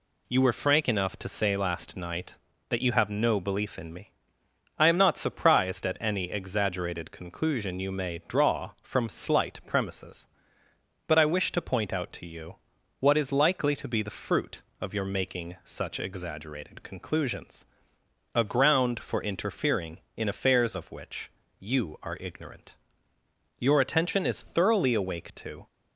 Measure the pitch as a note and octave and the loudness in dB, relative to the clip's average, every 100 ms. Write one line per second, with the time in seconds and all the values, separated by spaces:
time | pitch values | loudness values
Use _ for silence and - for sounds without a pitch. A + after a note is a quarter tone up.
0 | _ _ _ B2+ C3 - C#3+ C#3+ - G#2+ | _ _ _ 4 4 4 4 4 4 2
1 | G2 - G#2+ - G#2+ G2 F#2+ F2 - - | 2 -2 -8 0 0 2 0 -2 -4 -6
2 | F2 E2+ - - _ _ _ A#2+ B2 A#2+ | -4 -6 -8 -18 _ _ _ 0 2 2
3 | G#2+ G#2 A#2 G#2+ F#2 G2 G#2 - E2 E2+ | 2 2 2 2 0 -2 -4 -6 -10 -10
4 | - _ _ _ _ _ _ - D#3+ F3 | -14 _ _ _ _ _ _ 2 4 6
5 | G3 - A#2+ - E3 C#3 F#2+ F#2 F#2 - | 4 4 -4 -2 2 2 2 -2 -4 -2
6 | A2+ G2+ F2+ G#2 F#2 G2+ G2+ F#2 F2 E2+ | -2 -2 -4 -6 -4 -2 0 0 -4 -4
7 | D#2+ - F2 - D#3+ C3+ G2 F#2 F#2+ F#2+ | -8 -12 -14 -4 -2 -2 -4 -4 -4 -2
8 | F#2 E2+ - C3 C#3+ D#2 D#2+ - - C3 | -4 -6 -2 2 2 0 -6 -12 -2 0
9 | A2+ - - D3 E2 - - C#3 G2+ - | 0 -4 0 0 0 -8 -2 0 0 -8
10 | F2 - - _ _ _ _ _ _ _ | -14 -16 -20 _ _ _ _ _ _ _
11 | - D#3+ D#3 F3+ - - - A#2+ G#2+ F#2 | 2 4 4 2 0 -2 0 0 0 -2
12 | F2 - E2+ E2 D#2+ - _ _ _ _ | -4 -8 -10 -10 -10 -14 _ _ _ _
13 | C#3 D3 C#3 C#3 D#3 F#3 D3 D3 C3 A2+ | 4 4 2 4 2 2 -2 -2 -2 -2
14 | G#2 - - - - - _ _ G2+ G2+ | -2 -8 0 0 0 -14 _ _ -4 -2
15 | G2 G2 F#2+ F2+ E2+ E2+ - - F2+ - | 0 -2 -2 -6 -8 -10 -8 -4 -4 -2
16 | G2+ F#2+ F2 D2+ D#2 D2 - - - F#2 | -6 -4 -6 -6 -8 -10 -12 -16 -12 -12
17 | - D#3+ C#3 E2+ - - - _ _ _ | 0 2 2 -2 -10 -18 -20 _ _ _
18 | _ _ _ A#2+ G#2+ A#2+ C#3+ C#3 B2 A#2+ | _ _ _ 0 2 4 4 6 2 -2
19 | - A2 G#2 G2 G2+ - D3+ A2+ E2 D#2+ | -2 -2 -2 -4 -6 -2 0 0 -2 -10
20 | _ - G#2+ - C3+ B2+ A#2 F2+ - D2 | _ -4 -4 0 2 4 2 -2 -8 -12
21 | D2+ - - _ _ _ G2 C3 F2 - | -10 -12 -14 _ _ _ -2 -2 -2 -6
22 | E2+ E2+ F2+ - E2 - - - _ _ | -8 -6 -8 -10 -14 -14 -20 -20 _ _
23 | _ _ _ _ _ _ B2+ D3 C3 D#3+ | _ _ _ _ _ _ 4 4 4 2
24 | E3+ G3 D#3+ G#2+ - - F#3+ A3 C3+ A2+ | 2 0 0 -2 -2 2 4 4 4 2
25 | F#2 E2+ - - - D#2 F#2+ _ _ | 0 -4 -6 -12 -12 -12 -16 _ _